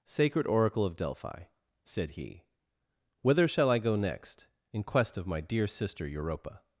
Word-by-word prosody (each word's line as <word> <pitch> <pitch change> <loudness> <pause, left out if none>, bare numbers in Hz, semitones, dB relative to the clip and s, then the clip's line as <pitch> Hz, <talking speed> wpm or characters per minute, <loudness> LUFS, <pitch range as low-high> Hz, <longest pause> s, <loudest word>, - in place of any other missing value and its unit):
"Sacred 150 +1 +2
oracle 110 -1 +3
of 90 -3 -4
Delphi," - - -7 0.4
said - - -5
he, - - -13 0.8
"whither 140 +7 +6
shall 150 -4 +4
I 120 - +6
go 115 -1 +1
next 100 -2 -4 0.3
in 105 - -3
quest 120 +1 +1
of 95 -2 -7
my 80 -4 -3
dear 105 +7 0
sister 100 -6 -5
Europa?" 75 +2 -7
110 Hz, 160 wpm, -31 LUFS, 95-125 Hz, 0.8 s, whither